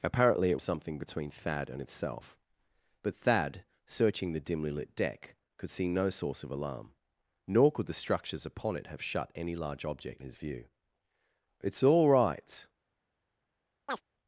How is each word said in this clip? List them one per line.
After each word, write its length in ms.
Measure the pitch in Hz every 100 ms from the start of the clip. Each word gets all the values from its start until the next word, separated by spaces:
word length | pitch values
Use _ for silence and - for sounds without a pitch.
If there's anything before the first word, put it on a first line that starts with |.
Apparently 480 | 87 123 123 95 92
it 80 | 76
something 400 | - 82 82 76
between 320 | - - 73
Thad 380 | - 87 73 69
and 120 | 67
itself. 560 | 67 - 76 57 - _ _ _ _ _ _ _
But 140 | 104
Thad, 480 | - - 110 73 69 - _
searching 480 | - - 113 - 90
the 80 | 78
dimly 300 | 69 80 76
lit 240 | 73 -
deck, 400 | - 85 - - _ _ -
could 120 | 92
see 180 | - 90
no 220 | 92 95
source 340 | - 76 67
of 80 | 67
alarm. 400 | 69 71 62 53 _ _ _ _ _ -
Nor 240 | 104 143
could 160 | 147 85
the 60 |
structures 520 | 80 - 90 - 78
upon 300 | - - 110
it 140 | 87 -
have 140 | 76
shut 300 | - 95 65 -
any 200 | 85 85
large 300 | 76 71 78
object 380 | 71 65 60
his 160 | 67 -
view. 300 | 76 62 - _ _ _ _ _ _ _ _ _
"It's 220 | - -
all 280 | 131 165 151
right!" 580 | 135 104 - - - - _ _ _ _ _ _ _ _ _ _ _ - 247 _ _